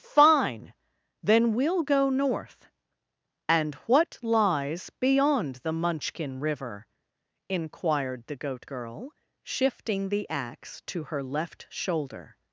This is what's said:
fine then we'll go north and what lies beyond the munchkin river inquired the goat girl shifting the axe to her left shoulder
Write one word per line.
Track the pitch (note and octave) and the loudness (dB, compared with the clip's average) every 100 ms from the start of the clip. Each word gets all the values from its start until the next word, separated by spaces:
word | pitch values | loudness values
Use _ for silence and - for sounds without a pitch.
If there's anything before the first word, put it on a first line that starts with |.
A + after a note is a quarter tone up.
fine | - - D4+ D4+ F3 A2+ G#2 _ _ _ _ _ | 2 8 8 8 2 -4 -12 _ _ _ _ _
then | D#3+ A3+ A#3 | 2 4 4
we'll | G#3+ C#4+ F#4 | 2 0 0
go | D4 C#4 C#4 | 2 2 2
north | C4 C#4 D#3+ - - - _ _ _ _ _ _ _ - | 0 0 -2 -6 -18 -20 _ _ _ _ _ _ _ 0
and | E3 D3+ C#3+ | 2 0 -6
what | - C4+ E4+ - | 2 4 4 -4
lies | A3+ A3+ G3+ D3+ C#3 E3+ - _ | 0 2 4 2 -2 -6 -10 _
beyond | C4 C4+ C#4+ C#4 D3 B2+ | 2 4 4 2 -2 -4
the | D#3+ | -4
munchkin | E3 E3+ D#3+ - - C#3+ C3 | 0 -2 -2 -6 -6 -6 -4
river | D3+ D3 B2+ G2+ - _ _ _ _ _ _ | -4 -4 -6 -10 -14 _ _ _ _ _ _
inquired | F#3 D#3+ - E3+ D3 C3+ B2+ | -4 -4 -4 0 0 0 -6
the | - | -8
goat | C#3+ C#3+ B2+ | -6 -6 -6
girl | - C3 A#2 A#2+ C4 _ _ _ | -8 -8 -8 -10 -12 _ _ _
shifting | - - C4 - - G3 G3 | -12 -2 -2 -2 -4 -2 -2
the | G3+ G#3 | -4 -4
axe | D3 A#2+ C#3+ - - - | -6 -6 -10 -18 -16 -10
to | F3 D3 | -10 -6
her | D3 | -6
left | C3 C#3+ E3 - - | -4 -4 -4 -10 -16
shoulder | - - E3 C#3 G2+ D#2+ _ _ | -8 -4 -4 -4 -10 -14 _ _